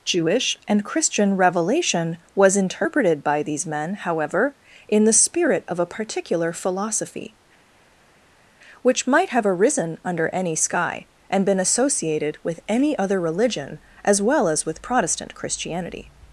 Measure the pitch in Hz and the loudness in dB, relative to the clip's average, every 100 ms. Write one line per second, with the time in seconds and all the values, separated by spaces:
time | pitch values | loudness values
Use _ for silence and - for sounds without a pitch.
0 | - 180 160 226 - - - 208 202 320 | -2 0 0 0 -2 -6 -2 -2 0 -2
1 | 311 - 202 190 180 175 170 302 349 175 | -2 2 2 4 4 4 0 0 0 -2
2 | 165 165 _ - 196 202 190 - 320 302 | -2 -6 _ 4 6 6 0 -2 0 2
3 | 202 151 147 147 151 151 160 151 160 202 | 2 2 0 -2 -2 -4 -4 -4 -6 -6
4 | 180 160 151 170 269 - _ - - 214 | -4 -2 0 0 0 -2 _ -20 0 4
5 | 214 226 - 339 330 175 - 175 175 - | 6 4 2 0 0 0 -2 -4 -4 -6
6 | 220 370 - 175 165 170 196 185 214 214 | -8 -8 -4 -2 -2 -2 -4 -4 -4 -4
7 | 170 - - _ _ _ _ _ _ _ | -6 -10 -14 _ _ _ _ _ _ _
8 | _ _ _ _ _ _ - - 247 247 | _ _ _ _ _ _ -20 0 0 2
9 | - 285 370 247 208 175 233 - 165 160 | 2 2 2 0 0 2 2 2 -4 -6
10 | 185 170 160 180 180 160 - 185 165 - | -6 -2 -2 -2 -2 -2 -2 -2 -2 -4
11 | - _ _ 196 190 190 185 - 277 - | -12 _ _ 0 2 2 0 0 0 0
12 | 160 151 151 151 175 165 - 226 294 277 | -2 -2 -2 -4 -8 -6 -2 0 0 0
13 | 190 196 165 165 240 170 139 151 - - | 0 0 0 0 0 -2 -10 -16 -18 -4
14 | - 202 202 302 190 151 - 160 - 247 | 2 2 4 2 2 0 -4 -8 -2 0
15 | 170 - - - 127 - 165 165 175 - | 0 -4 -8 -10 -8 -8 -6 -6 -8 -12
16 | - - - | -16 -20 -20